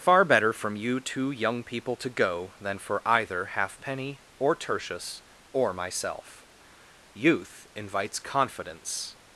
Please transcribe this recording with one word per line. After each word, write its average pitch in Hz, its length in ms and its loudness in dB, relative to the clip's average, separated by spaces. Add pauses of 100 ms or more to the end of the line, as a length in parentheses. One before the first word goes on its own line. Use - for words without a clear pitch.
Far 185 240 8
better 113 260 6
from 104 240 -4
you 120 240 -2
two 135 300 -4
young 117 340 -2
people 120 340 -6
to - 120 -6
go 95 500 0
than 98 200 -6
for - 280 -2
either 98 380 2
Halfpenny, 135 760 -6 (200)
or 147 160 4
Tertius, - 680 -6 (320)
or 120 220 2
myself. - 720 -6 (680)
Youth 110 640 0
invites 101 420 -2
confidence." - 1000 -4 (200)